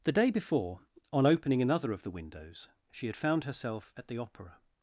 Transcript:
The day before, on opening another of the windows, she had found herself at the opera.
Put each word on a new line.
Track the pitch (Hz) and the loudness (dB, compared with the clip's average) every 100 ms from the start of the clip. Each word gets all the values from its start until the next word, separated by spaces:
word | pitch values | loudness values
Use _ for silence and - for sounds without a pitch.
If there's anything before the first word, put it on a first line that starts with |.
The | - | 2
day | 151 247 | 4 4
before, | 208 - 143 90 92 _ - _ | 2 0 0 0 -8 _ -20 _
on | 143 131 | 4 6
opening | 165 143 127 | 4 4 2
another | 127 165 139 | 2 2 -2
of | 98 | -4
the | 101 | -6
windows, | 87 80 78 80 80 - _ _ | -8 -10 -12 -14 -16 -20 _ _
she | - | -8
had | 117 | -8
found | - 156 160 | -4 0 0
herself | 139 123 123 110 - - | -2 -8 -6 -6 -10 -18
at | - | -10
the | 120 | -8
opera. | 117 - 90 - _ _ | -8 -12 -18 -18 _ _